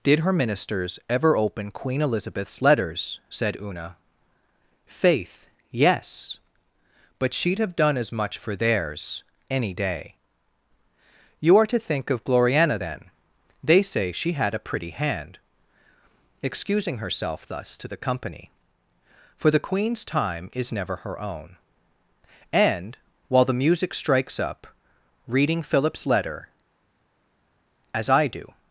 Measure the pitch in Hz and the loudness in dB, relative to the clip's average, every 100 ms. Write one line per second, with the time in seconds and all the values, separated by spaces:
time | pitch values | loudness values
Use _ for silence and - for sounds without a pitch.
0 | 139 151 165 185 117 101 - 101 90 - | 4 4 4 2 0 -2 -2 -2 -4 -8
1 | - 127 160 117 107 - 101 - 131 135 | -4 2 2 4 0 -2 -10 -8 -4 -2
2 | 147 110 107 98 98 - 135 139 87 78 | 0 -2 -4 -8 -8 2 4 4 2 -6
3 | - - _ - 110 - 101 87 85 87 | -10 -12 _ -4 -4 -4 -10 -10 -12 -14
4 | _ _ _ _ _ _ _ _ _ - | _ _ _ _ _ _ _ _ _ 2
5 | 180 135 87 - _ _ _ 117 156 175 | 2 2 -4 -18 _ _ _ 2 2 2
6 | - - - - _ _ _ _ _ _ | -4 -14 -14 -16 _ _ _ _ _ _
7 | _ _ 131 - 175 190 233 170 147 135 | _ _ -2 0 -2 0 -2 2 2 2
8 | 113 113 104 - - 98 113 110 78 76 | -2 -2 -4 -4 -8 0 2 2 0 -8
9 | - - _ _ _ 135 110 87 95 82 | -10 -10 _ _ _ -4 -4 -4 -4 -4
10 | - _ _ _ _ _ _ _ _ _ | -10 _ _ _ _ _ _ _ _ _
11 | _ _ _ _ 156 202 220 233 - 143 | _ _ _ _ 6 6 6 0 -2 -4
12 | - 123 - 123 123 139 165 107 87 76 | -2 -2 2 4 4 4 2 0 -4 -8
13 | - _ _ _ _ _ 135 180 202 117 | -16 _ _ _ _ _ 4 4 4 -2
14 | 92 87 170 147 107 107 - 110 85 82 | -2 -2 -4 -2 -2 -2 -6 -6 -6 -6
15 | 147 92 76 92 _ _ _ _ _ _ | -4 -4 -8 -18 _ _ _ _ _ _
16 | _ _ _ _ 131 - - 208 190 120 | _ _ _ _ -2 -2 0 0 0 -4
17 | 101 - 92 80 - 78 - - - 98 | -4 -4 -4 -6 -8 -8 -8 -12 -10 -6
18 | - 127 98 78 - _ _ _ _ _ | -4 -4 -6 -10 -18 _ _ _ _ _
19 | _ _ _ _ 156 147 - 196 214 233 | _ _ _ _ 4 4 0 -2 0 -2
20 | - 156 104 85 90 127 123 107 92 90 | -2 -2 -2 -4 -8 -6 -4 -4 -4 -6
21 | 107 92 104 80 80 92 _ _ _ _ | -6 -6 -6 -8 -12 -20 _ _ _ _
22 | _ _ _ - _ 175 202 92 95 - | _ _ _ -20 _ 2 2 0 -6 -14
23 | _ _ _ 127 123 123 143 170 180 - | _ _ _ 4 4 4 2 2 0 -4
24 | - 131 131 - 85 - - _ _ _ | 2 2 0 -4 -4 -6 -16 _ _ _
25 | _ _ - 127 143 165 156 143 151 - | _ _ -2 0 2 0 0 2 2 -2
26 | 139 113 87 76 - _ _ _ _ _ | 0 0 0 -10 -14 _ _ _ _ _
27 | _ _ _ _ _ _ _ _ _ 113 | _ _ _ _ _ _ _ _ _ -4
28 | 113 135 147 101 - _ _ | 2 2 2 -4 -14 _ _